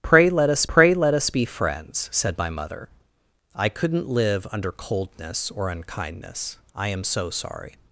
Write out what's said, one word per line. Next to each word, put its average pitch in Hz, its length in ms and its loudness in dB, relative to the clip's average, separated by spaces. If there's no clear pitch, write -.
'Pray 170 280 8
let 156 200 4
us 147 160 4
pray 170 280 8
let 156 200 2
us 143 160 0
be 123 160 0
friends,' - 640 -4
said - 280 0
my 85 120 -2
mother, 76 400 -8
'I 104 140 0
couldn't 165 400 -2
live 107 440 0
under 98 180 -4
coldness - 800 -6
or 95 180 -4
unkindness. - 880 -8
I 101 120 -4
am 95 160 -4
so 92 260 -2
sorry. - 460 -8